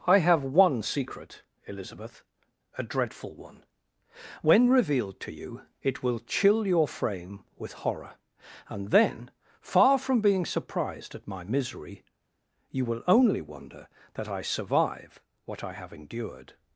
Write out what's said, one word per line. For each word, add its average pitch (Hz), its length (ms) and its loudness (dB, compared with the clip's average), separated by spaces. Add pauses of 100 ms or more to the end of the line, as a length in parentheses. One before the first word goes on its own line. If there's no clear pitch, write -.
I 190 100 6
have 165 260 4
one 139 380 4
secret, - 600 -6 (240)
Elizabeth, 101 560 -10 (520)
a - 60 -4
dreadful 113 540 -4
one; 76 300 -18 (760)
when 208 260 6
revealed 147 520 2
to - 120 -8
you, 78 360 -10 (160)
it 135 180 -2
will 123 180 0
chill 208 460 0
your 170 220 2
frame 98 560 -6 (120)
with - 300 -10
horror, 82 300 -4 (520)
and 101 220 -6
then, 139 400 2 (300)
far 254 400 4
from 262 200 0
being 196 240 2
surprised - 720 -6
at - 140 -10
my 95 160 -6
misery, 98 600 -4 (680)
you 131 120 -2
will 117 240 -2
only 196 340 6
wonder 73 460 -12 (280)
that 107 120 -4
I 98 140 -4
survive 104 800 -2 (220)
what 107 180 -8
I 95 80 -6
have 95 220 -12
endured. 78 600 -10 (200)